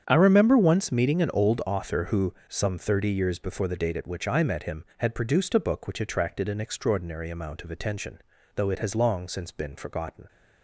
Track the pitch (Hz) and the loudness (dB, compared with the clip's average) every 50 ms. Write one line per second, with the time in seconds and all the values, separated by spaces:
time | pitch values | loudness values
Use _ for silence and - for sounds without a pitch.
0 | _ - 127 156 185 196 190 202 214 226 269 254 190 160 165 190 - - 127 120 | _ 4 6 6 8 8 8 8 8 8 6 6 6 6 4 4 2 0 2 2
1 | 123 131 151 180 175 92 - 98 104 104 117 120 - - 101 98 - - 82 78 | 2 2 2 0 0 0 2 2 4 4 2 2 -2 -2 -2 -4 -2 -2 -2 -2
2 | 87 - - 101 95 90 - _ _ _ - - - 98 92 87 - - 104 101 | -2 0 0 0 0 0 -2 _ _ _ -4 -2 -2 -2 -2 -2 -2 0 0 0
3 | 98 104 98 95 95 92 87 - - 101 - - 98 90 90 90 85 82 82 80 | 0 0 0 0 0 0 -2 -4 -6 -8 -4 -4 -4 -4 -2 -2 -2 -2 -2 -4
4 | - 78 90 85 - 98 113 127 127 120 87 78 - - 80 80 - _ _ _ | -6 -8 -8 -6 -4 -2 0 0 0 0 -2 -4 -6 -8 -8 -8 -12 _ _ _
5 | - 117 - - 120 110 135 185 185 - - 226 - 92 78 - - - - - | -4 -4 -2 -4 -2 0 0 0 0 2 0 0 0 0 -4 -2 -6 -10 -6 -6
6 | 110 - - 92 85 85 - - - 101 101 104 107 - - - - 123 104 95 | -6 -4 -2 -2 -2 -2 -2 -4 -4 -4 -4 -6 -6 -8 -10 -4 0 0 0 0
7 | 87 85 80 80 82 82 85 85 82 76 73 - - 82 82 - - 107 107 104 | -2 -6 -8 -8 -8 -8 -8 -8 -8 -8 -10 -12 -10 -12 -10 -6 -6 -6 -6 -6
8 | - - - - - _ _ _ _ _ _ - 104 98 95 - - 101 - 110 | -10 -12 -12 -14 -20 _ _ _ _ _ _ -2 0 0 0 -2 -2 -2 0 0
9 | 120 117 101 90 90 90 - 98 87 - _ - 76 71 71 - - 73 - 82 | 2 2 0 -2 -6 -8 -8 -8 -8 -10 _ -8 -8 -8 -8 -12 -14 -8 -6 -6
10 | 82 71 _ - - - _ _ _ _ _ _ | -6 -6 _ -16 -20 -20 _ _ _ _ _ _